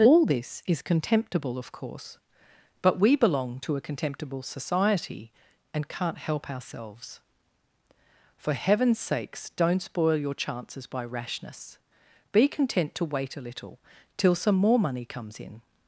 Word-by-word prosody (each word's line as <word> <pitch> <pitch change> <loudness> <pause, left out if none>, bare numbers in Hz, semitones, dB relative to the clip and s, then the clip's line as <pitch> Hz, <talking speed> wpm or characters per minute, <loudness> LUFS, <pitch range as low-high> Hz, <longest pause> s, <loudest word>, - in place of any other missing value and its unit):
All 310 +9 +10
this 125 - -2
is 170 -6 0
contemptible, 170 - +1
of 125 - -9
course; - - -11 0.6
but 185 0 +4
we 220 +8 +7
belong 135 - +1
to 150 +2 -1
a 140 - -4
contemptible 145 -2 -5
society, 175 - -1 0.4
and 150 -1 -3
can't 175 -3 -3
help 150 -2 -4
ourselves. 115 -4 -10 1.2
For 150 - -2
Heaven's 220 - +3
sakes, - - -4
don't 175 +2 +2
spoil 165 -4 +1
your 145 -1 -3
chances 125 +1 -6
by 130 -1 -5
rashness; 120 0 -8 0.5
be 220 +7 +7
content 245 - 0
to 175 - -1
wait 135 -3 -4
a 145 - -9
little, 120 0 -11 0.4
till 185 -3 +5
some 195 +3 +2
more 215 +6 +5
money 125 - -1
comes 110 -3 -11
in. 110 +2 -13
150 Hz, 145 wpm, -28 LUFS, 130-190 Hz, 1.2 s, All